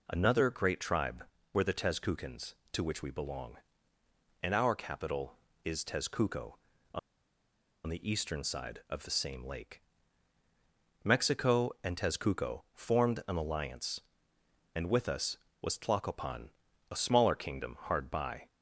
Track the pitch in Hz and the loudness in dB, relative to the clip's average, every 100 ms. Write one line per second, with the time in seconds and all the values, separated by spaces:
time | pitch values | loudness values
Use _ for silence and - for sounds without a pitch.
0 | - 82 104 127 131 - 95 90 - 85 | -2 4 6 6 4 4 2 2 0 2
1 | 67 60 - _ _ 98 95 - 92 82 | 2 -6 -14 _ _ 2 2 2 0 0
2 | - 82 71 60 - - _ - 80 76 | -2 -2 -4 -10 -14 -16 _ -2 -2 -2
3 | 71 67 71 67 60 - _ _ _ _ | -4 -4 -4 -6 -8 -12 _ _ _ _
4 | _ _ _ _ 90 104 123 110 - - | _ _ _ _ 0 2 2 0 -4 -6
5 | 78 71 69 - _ _ 82 80 - 76 | -2 -2 -4 -10 _ _ -6 -4 -4 -4
6 | - - 104 - 55 - _ _ _ - | -2 0 0 -2 -8 -14 _ _ _ -10
7 | _ _ _ _ _ _ _ _ 80 82 | _ _ _ _ _ _ _ _ -6 -4
8 | 107 104 - 76 - 69 62 62 - - | -2 -2 -2 -4 -2 -4 -6 -12 -8 -8
9 | - - - 65 62 69 - - _ _ | -2 -2 -2 -6 -8 -10 -10 -20 _ _
10 | _ _ _ _ _ _ _ _ _ _ | _ _ _ _ _ _ _ _ _ _
11 | 101 127 - 139 131 120 120 - 92 87 | 4 4 4 2 4 4 2 -4 -6 -2
12 | 90 - 104 95 64 60 _ - - 120 | -2 0 0 0 -2 -6 _ -18 2 4
13 | 120 110 - 87 78 78 71 64 - - | 4 2 -2 -2 0 -2 -4 -6 -8 -8
14 | _ _ _ _ _ _ _ 82 87 120 | _ _ _ _ _ _ _ -4 2 2
15 | - 71 - - _ _ - - - 101 | 2 -4 -4 -6 _ _ -4 -4 0 0
16 | - - 67 60 - _ _ _ _ - | 0 -6 -6 -6 -12 _ _ _ _ -6
17 | - 123 113 78 - 67 62 - - 78 | 4 6 8 4 -2 -6 -8 -8 -2 -2
18 | 65 78 67 58 - _ | 0 -4 -4 -8 -14 _